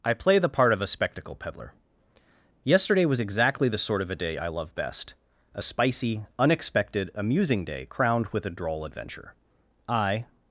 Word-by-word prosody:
I 115 0 +1
PLAY 195 +8 +5
THE 175 -3 +1
PART 125 -4 +4
OF 105 - -2
A 100 - -1
SPECTACLE - - -3
PEDDLER - - -12 0.9
Yesterday 190 +4 +5
was 135 -6 +1
exactly 120 +6 +2
the 110 -3 -1
sort 105 -2 0
of 95 - -5
a - - -3
day 80 -3 -4
I 85 - -5
love 80 -1 -7
best - - -7 0.4
a - - -4
spicy, 120 -3 +2
unexpected, 110 - +1
amusing 115 - 0
day 65 -4 -9
crowned 115 -2 0
with 105 0 -5
a 100 - -4
droll 80 -3 -6
adventure. 75 - -12 0.6
I 110 -1 0
110 Hz, 170 wpm, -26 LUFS, 95-130 Hz, 0.9 s, PLAY